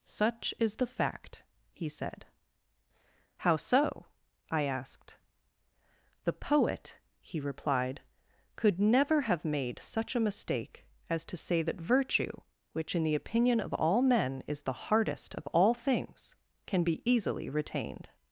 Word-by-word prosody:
Such 225 +2 0
is 220 -2 +1
the 255 - +1
fact, 250 - -4 0.3
he 165 -4 -5
said. 150 - -7 1.1
How 170 -3 +3
so? 265 - +2 0.4
I 160 -2 +1
asked. 130 -2 -4 1.1
The - - +1
poet, 295 0 0 0.2
he 160 - -6
replied, 140 -1 -2 0.5
could 205 -4 +3
never 275 +8 +5
have 180 - 0
made 140 -6 -2
such 225 +2 -3
a - - +3
mistake 225 - -2 0.2
as 165 -1 0
to - - -5
say 170 0 +2
that 165 +2 -3
virtue, 260 +10 +2 0.4
which 160 +2 -3
in 165 - +2
the 155 -1 +2
opinion 235 +9 +2
of - - -5
all 185 +10 +3
men 215 - +3
is 150 0 -4
the 130 -3 -5
hardest 220 0 +1
of 155 - -9
all 190 +10 +5
things, 245 +2 -2 0.3
can 185 -4 +1
be 165 -2 0
easily 240 -3 +1
retained. 150 +1 -4
180 Hz, 140 wpm, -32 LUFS, 150-235 Hz, 1.1 s, never